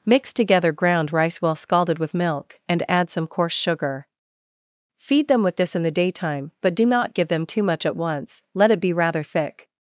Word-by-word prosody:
Mix 250 +5 +3
together 185 -8 +3
ground 165 -1 +1
rice 165 +1 0
well 165 -1 +2
scalded 170 +1 0
with 160 +1 -4
milk, 170 -5 -3
and 175 0 +1
add 180 -1 +2
some 160 -1 -4
coarse 170 0 -2
sugar. 145 -5 -2 0.9
Feed 290 +1 +1
them 250 -6 +4
with 180 -2 -1
this 180 0 -1
in 170 - -1
the 165 - 0
daytime, 160 -4 -2
but 185 -3 +1
do 225 - +3
not 245 -1 +2
give 175 -6 0
them 165 -1 -1
too 215 +5 -2
much 165 -6 -1
at - - -1
once; 160 -4 -5
let 210 +3 +5
it 215 - +3
be 180 -2 0
rather 165 -2 0
thick. 155 -1 -5
170 Hz, 210 wpm, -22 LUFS, 160-185 Hz, 0.9 s, let